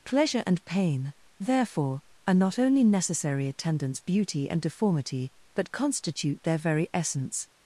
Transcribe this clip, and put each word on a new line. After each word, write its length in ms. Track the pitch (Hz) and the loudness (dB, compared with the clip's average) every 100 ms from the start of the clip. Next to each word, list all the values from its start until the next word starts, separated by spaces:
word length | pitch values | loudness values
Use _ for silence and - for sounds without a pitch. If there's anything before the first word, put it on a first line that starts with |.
Pleasure 400 | - 269 302 240 | 0 2 2 0
and 180 | 190 175 | 0 0
pain, 480 | - 180 180 135 139 - - _ | 0 0 0 0 -4 -10 -20 _
therefore, 600 | 202 262 226 - 139 135 - - - | 0 0 0 0 -2 -4 -10 -6 2
are 60 | |
not 240 | 185 190 214 | 4 4 2
only 260 | 262 269 | 2 6
necessary 640 | 226 196 170 170 151 139 139 | 6 4 0 -2 -2 -2 -2
attendants 540 | - 165 156 139 135 | -4 -2 -2 -2 -6
beauty 480 | - 190 202 151 139 | -2 0 0 -2 -2
and 120 | 170 | -2
deformity, 680 | 160 - 214 160 127 131 127 _ - | -2 0 0 0 -2 -6 -6 _ -8
but 180 | - - | -6 -4
constitute 720 | - 285 - - - 147 - | -2 -2 -2 -6 -4 -4 -2
their 140 | 170 160 | -2 0
very 320 | 165 156 170 | 0 0 0
essence. 540 | 180 156 139 131 - - _ | -2 -2 -4 -4 -6 -10 _